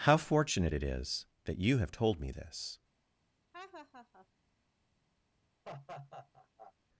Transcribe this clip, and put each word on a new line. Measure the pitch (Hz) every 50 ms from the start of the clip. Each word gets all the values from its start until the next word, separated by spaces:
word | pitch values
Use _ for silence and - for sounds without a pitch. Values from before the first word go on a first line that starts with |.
| -
"How | 147 151
fortunate | 156 - - 156 151 151 151 - 98 87 80
it | 73 69
is | 69 69 65 64 65 - - - - _ _ _ _
that | - 78 65
you | 90 110 139 127
have | 92 -
told | - - 117 110 104 78
me | 73 67
this!" | 64 - - - - - - - - _ _ _ _ _ _ _ _ _ _ _ _ _ _ _ _ 349 381 381 370 320 294 _ - 254 233 _ _ 185 190 _ _ _ _ _ _ _ _ _ _ _ _ _ _ _ _ _ _ _ _ _ _ _ _ _ _ _ _ 208 160 139 - - - 139 139 - - 127 - _ _ - - _ _ - 107 - _ _ _ _ _